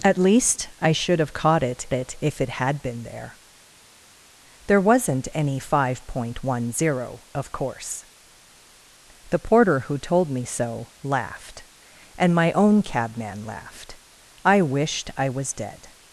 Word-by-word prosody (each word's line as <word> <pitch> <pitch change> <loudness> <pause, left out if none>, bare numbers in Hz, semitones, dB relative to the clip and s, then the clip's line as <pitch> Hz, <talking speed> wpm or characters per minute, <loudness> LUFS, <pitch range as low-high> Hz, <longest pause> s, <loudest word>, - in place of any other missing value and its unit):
At 195 -2 +5
least, 195 +7 +4
I 160 0 +4
should 175 +3 +1
have 155 -3 -1
caught 160 +1 +3
it 125 -2 -3
it 130 -2 -3
if 150 -2 -3
it 135 -2 -1
had 135 +2 -3
been 120 -3 -7
there. - - -14 1.3
There 200 0 +6
wasn't 195 - +3
any 145 -4 -2
five 130 -3 -1
point 120 -2 -8
one 120 -3 -3
zero, 125 -2 -2
of - - -7
course. - - -7 1.3
The 175 - +1
porter 220 - +5
who 145 +3 -5
told 175 +4 +1
me 125 -2 -4
so 115 -1 -5
laughed, 135 -5 -5 0.6
and 180 -1 +4
my 170 0 +4
own 210 +2 +5
cabman 110 - -6
laughed. 110 - -14 0.5
I 195 +1 +7
wished 145 -1 -1
I 135 0 -1
was 135 0 -4
dead." - - -12
135 Hz, 145 wpm, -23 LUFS, 125-170 Hz, 1.3 s, I